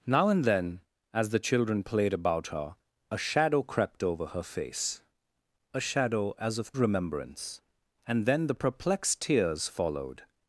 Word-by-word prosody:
Now 135 +11 +5
and 190 -6 +4
then, 90 -5 +2 0.3
as 110 -1 +1
the 110 +1 +2
children 110 -5 +2
played 105 -3 +1
about 85 -3 0
her, 75 -2 -7 0.3
a - - -3
shadow 150 -1 +3
crept - - -2
over 85 -2 -1
her - - -6
face - - -3 0.7
a - - -1
shadow 115 -7 0
as 110 +1 -2
of 110 -1 -7
remembrance 95 - -1 0.4
and 115 -2 0
then 150 +5 +3
the 135 - +1
perplexed 135 +11 +1
tears - - +2
followed. 70 -3 -4
110 Hz, 150 wpm, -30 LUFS, 95-130 Hz, 0.7 s, Now